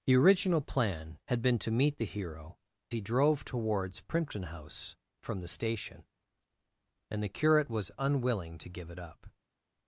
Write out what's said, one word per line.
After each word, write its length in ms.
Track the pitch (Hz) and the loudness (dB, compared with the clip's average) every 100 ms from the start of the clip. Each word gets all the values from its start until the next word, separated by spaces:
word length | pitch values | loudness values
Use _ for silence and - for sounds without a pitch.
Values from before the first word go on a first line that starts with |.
| - | 6
The 80 | |
original 460 | 127 160 196 190 165 | 6 6 6 2 0
plan 580 | - 139 110 80 78 78 - | 0 0 0 0 -8 -12 -2
had 160 | 120 | 0
been 160 | 123 120 | 2 2
to 100 | - | 2
meet 280 | 113 147 147 | 2 2 0
the 140 | 113 | -4
hero 460 | 104 87 78 78 - _ _ _ | -2 -6 -6 -12 -14 _ _ _
he 80 | 117 | -6
drove 440 | 101 123 147 147 | 0 2 4 2
towards 580 | - 123 110 101 95 - | -2 -2 0 0 -2 -8
Primpton 440 | - 170 160 104 85 | -2 -2 -2 -4 -6
House 500 | 78 76 - - - _ _ | -8 -8 -8 -8 -12 _ _
from 200 | - 101 | -6 -4
the 80 | 87 | -4
station, 580 | - 113 113 - 85 - _ _ _ _ _ _ _ _ _ _ | -2 -2 -2 -6 -12 -20 _ _ _ _ _ _ _ _ _ _
and 100 | 107 | -2
the 60 | 104 | -2
curate 400 | - 156 156 143 | 2 4 4 2
was 220 | 113 92 - | -2 -4 -4
unwilling 600 | 139 143 123 107 82 82 | 0 2 0 0 -4 -8
to 100 | 90 | -10
give 220 | 90 85 | -10 -8
it 100 | 85 | -8
up. 320 | 85 - - _ _ _ _ _ | -10 -12 -20 _ _ _ _ _